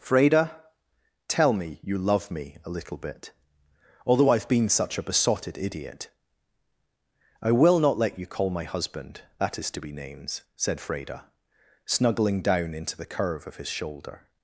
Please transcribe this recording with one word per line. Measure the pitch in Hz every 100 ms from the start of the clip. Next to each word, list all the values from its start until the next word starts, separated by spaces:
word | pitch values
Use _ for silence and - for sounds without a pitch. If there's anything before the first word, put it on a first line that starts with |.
Freda, | - 131 143 156 160 - _ _ _ _ _ _ -
tell | - 151
me | 107 85 73
you | 95 98
love | 95 104 -
me | 80 71 69
a | -
little | 87 - 76
bit, | 76 - - _ _ _ _ _ _ _
although | - 123 135
I've | 117 -
been | 120 107
such | - 92 -
a |
besotted | 85 - - 104 - -
idiot." | 95 85 67 - - _ _ _ _ _ _ _ _ _ _ _ _ _
"I | 113
will | 117 165 180
not | 151 113
let | 110 -
you |
call | 90 - 95
my | 87
husband | 80 92 - 73 69 - - _
that | 98 -
is | -
to | -
be | 76
names," | 71 69 71 - - _
said | _ - 85
Freda, | - 76 69 - - _ _ _ _ _ -
snuggling | - 120 110 107 98
down | 98 90 85
into | 80 82 -
the | 82
curve | - 95 78 78
of | -
his | 73
shoulder. | - 78 73 - - _ _